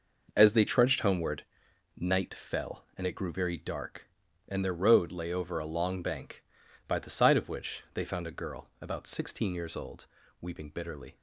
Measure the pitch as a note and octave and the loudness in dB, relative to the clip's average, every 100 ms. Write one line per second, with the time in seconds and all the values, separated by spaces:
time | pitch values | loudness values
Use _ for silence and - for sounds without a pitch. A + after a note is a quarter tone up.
0 | _ _ _ - G#2+ A2+ G#2 - B2+ - | _ _ _ 8 8 8 4 4 4 4
1 | G#2 F#2 D#2+ D2+ - _ _ _ _ - | 2 2 0 -4 -10 _ _ _ _ -6
2 | F2+ F#2 F#2+ - - D#2+ C2+ - _ - | 0 0 0 -10 -6 -4 -4 -10 _ -4
3 | F#2 F2 F#2 D#2 F2+ E2+ F2+ D#2 C2 - | -4 -2 -4 -2 -2 -2 -4 -6 -8 -12
4 | - _ _ _ - G2 F#2+ E2+ G2 A2+ | -20 _ _ _ -6 -2 -2 2 6 6
5 | E2 F2+ E2+ F2+ F2+ E2+ D#2 E2 F2+ F#2 | 4 -6 -4 -4 -2 -4 -2 -2 -2 -2
6 | F2 D2+ C#2 - _ _ _ - - F2+ | -4 -6 -8 -18 _ _ _ -20 -4 -4
7 | - - B2+ C#3 - D#2 - - - - | -2 2 4 4 0 -6 -6 -10 -8 -6
8 | F2 F#2 E2+ - D#2+ C2+ - _ F2+ E2 | -4 -4 -6 -6 -8 -8 -14 _ -8 -6
9 | - - - - G2+ F2 E2 - C2 - | -2 -2 -4 -2 -2 -2 -4 -6 -6 -10
10 | - _ _ _ F2 - D2+ E2+ D#2+ D2+ | -16 _ _ _ -8 -8 -8 -6 -6 -8
11 | C2 - | -12 -14